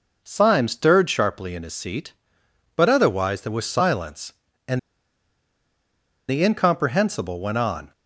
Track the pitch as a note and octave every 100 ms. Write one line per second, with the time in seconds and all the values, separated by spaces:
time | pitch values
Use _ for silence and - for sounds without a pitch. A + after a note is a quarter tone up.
0 | _ _ - - G#3+ F3 A#2 - D#3 F#3+
1 | F3+ - G#2 - F#2 F2 E2 - F#2 G#2+
2 | - _ _ _ _ _ _ - F3 C4+
3 | F3 F#2+ F#2+ G2+ A#2+ A2+ - - F3+ A2
4 | D#2+ C#2+ - _ _ _ - B2+ _ _
5 | _ _ _ _ _ _ _ _ _ _
6 | _ _ - C#3 G3 G#3+ F3+ E3+ C3+ D3
7 | G#3+ - F2+ F2 G2+ A2+ A2+ D#2+ D2 _